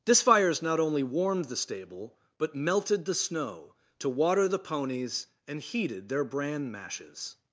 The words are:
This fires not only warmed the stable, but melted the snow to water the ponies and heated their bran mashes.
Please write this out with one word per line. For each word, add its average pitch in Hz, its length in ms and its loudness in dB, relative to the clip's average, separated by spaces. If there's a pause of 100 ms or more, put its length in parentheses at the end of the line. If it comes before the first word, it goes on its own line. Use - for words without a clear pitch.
This 233 160 6
fires 202 400 6
not 160 180 2
only 151 240 2
warmed 175 420 0
the 120 100 -8
stable, 95 600 -8 (200)
but 156 180 -2
melted 180 500 2
the 180 80 -2
snow 117 640 -4 (240)
to 143 100 0
water 175 380 4
the 185 120 0
ponies 131 680 -4 (200)
and 147 140 -8
heated 127 460 -4
their 139 160 0
bran 143 480 -4
mashes. 98 640 -12 (180)